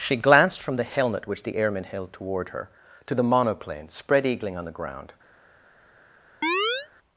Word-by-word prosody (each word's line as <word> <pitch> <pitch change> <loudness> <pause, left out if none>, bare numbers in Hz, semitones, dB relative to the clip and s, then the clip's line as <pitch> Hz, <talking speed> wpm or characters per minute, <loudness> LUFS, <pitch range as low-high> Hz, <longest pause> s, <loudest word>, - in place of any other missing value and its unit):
She 135 - +1
glanced 145 +8 +7
from 135 -4 -4
the 120 - 0
helmet 125 -3 -2
which 100 - -6
the - - -6
airman 105 -3 -1
held 95 0 -10
toward 95 -1 -6
her - - -9 0.4
to - - -4
the 125 - +1
monoplane 110 -11 0
spread 140 +10 +2
eagling 110 -8 -3
on 85 - -7
the 85 - -10
ground. - - -11
110 Hz, 160 wpm, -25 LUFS, 95-130 Hz, 0.4 s, glanced